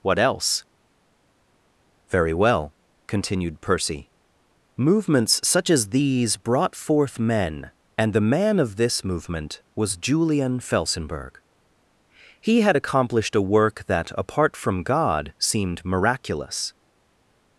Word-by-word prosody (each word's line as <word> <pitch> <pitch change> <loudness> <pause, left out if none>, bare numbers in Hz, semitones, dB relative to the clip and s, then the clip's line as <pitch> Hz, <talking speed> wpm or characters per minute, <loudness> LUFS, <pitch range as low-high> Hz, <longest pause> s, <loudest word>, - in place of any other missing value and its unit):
What - - +1
else?... - - +2 1.4
Very 80 -1 +1
well, 75 -2 +2 0.3
continued 90 -5 -4
Percy, 75 -3 -2 0.7
movements 155 - +3
such 180 +1 +3
as 130 - +4
these 125 -4 +1
brought 115 +6 0
forth 145 -5 0
men, 100 - -2 0.3
and 110 -1 +1
the 110 - +3
Man 195 - +2
of 115 -10 -1
this 120 +1 +1
movement 85 -4 -7
was 105 -3 -1
Julian 140 - 0
Felsenburgh. 75 - -3 1.0
He 230 +2 +4
had 200 -7 +4
accomplished 125 -5 0
a - - +5
work 110 +2 +2
that - - -2
apart - - 0
from 90 -2 -3
God - - 0
seemed 90 -6 -1
miraculous. 90 0 -2
110 Hz, 115 wpm, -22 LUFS, 90-135 Hz, 1.4 s, a